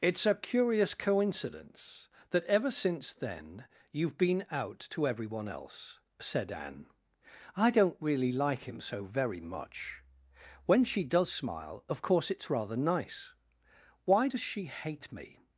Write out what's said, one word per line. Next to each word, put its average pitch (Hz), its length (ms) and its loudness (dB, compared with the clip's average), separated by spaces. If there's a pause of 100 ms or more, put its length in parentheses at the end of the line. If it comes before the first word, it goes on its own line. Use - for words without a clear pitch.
'It's 175 240 0
a 208 80 6
curious 233 600 2
coincidence - 1120 -2 (220)
that 175 140 2
ever 220 260 4
since 170 420 -2
then 87 540 -8 (240)
you've 151 260 -2
been 180 320 2
out 117 300 -4 (100)
to 151 180 0
everyone 110 400 -2
else,' - 520 -12 (200)
said - 320 -2
Anne. 71 360 -8 (680)
'I 220 140 6
don't 208 300 6
really 135 320 2
like 135 300 0
him 120 200 -10
so 101 220 -6
very 107 360 -2
much. - 600 -10 (640)
When 226 180 6
she 208 200 0
does 175 280 2
smile, 80 560 -6
of 147 140 -4
course 175 300 2
it's - 180 -6
rather 110 260 -2
nice. 151 580 -2 (720)
Why 214 220 6
does 269 160 -2
she - 240 -6
hate - 460 -10
me?' - 280 -14 (180)